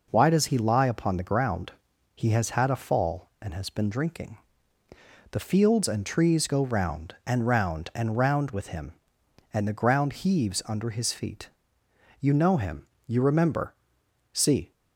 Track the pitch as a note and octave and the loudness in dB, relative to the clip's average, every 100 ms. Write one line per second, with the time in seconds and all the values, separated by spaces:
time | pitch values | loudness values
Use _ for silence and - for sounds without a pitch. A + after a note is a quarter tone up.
0 | _ G#2+ D3 D#3+ - C3 A2 A#2+ C3 G#2+ | _ 4 4 4 0 0 2 2 2 0
1 | G#2 F2+ F2+ G#2+ C3 F2 F#2 - _ _ | -2 -2 0 0 0 -4 -8 -16 _ _
2 | _ - A#2 A2+ A2 - C3 C3 - C3 | _ -4 0 2 0 0 0 -2 -2 -2
3 | E2+ E2 _ _ G2+ F2 F2+ - G#2+ A2 | -2 -6 _ _ -10 -8 -8 -4 -2 -2
4 | E3 - - G#2+ _ _ _ _ _ - | -6 -6 -14 -14 _ _ _ _ _ -20
5 | - - - - - F#3 G#3 A3+ F3+ G#2+ | -20 -20 -10 -10 0 4 4 4 0 -4
6 | F#2+ - E3+ D#3+ - C#3 C3 A2 F2 D2 | -2 2 2 2 0 0 0 0 0 -2
7 | E2 - - B2 A#2 A#2+ F#2 D#3+ - - | -10 -12 -2 0 2 2 2 -4 -8 -6
8 | A2+ A2 C3 C#3+ C#3+ G2 - E2 C#2 - | -4 0 2 0 -2 -6 -6 -8 -10 -14
9 | _ _ _ _ _ A2 G#2 G#2+ A#2 C#3 | _ _ _ _ _ -2 -2 0 2 2
10 | C#3+ - F#3+ F#3+ G#2+ F#2 - A2 A#2 G#2+ | 0 -2 0 0 0 -4 -6 -6 -4 -4
11 | A#2 - G#2 G2 - _ _ _ _ _ | -6 -6 -8 -10 -20 _ _ _ _ _
12 | _ _ C#3 C#3+ E3+ F3+ F#2+ D2 - _ | _ _ 2 4 4 2 -2 -8 -14 _
13 | - A#2 C3+ D3+ E3 A2+ - _ _ _ | -2 2 4 4 2 0 -6 _ _ _
14 | _ _ _ - - C3 D#2+ _ _ | _ _ _ -2 2 2 -2 _ _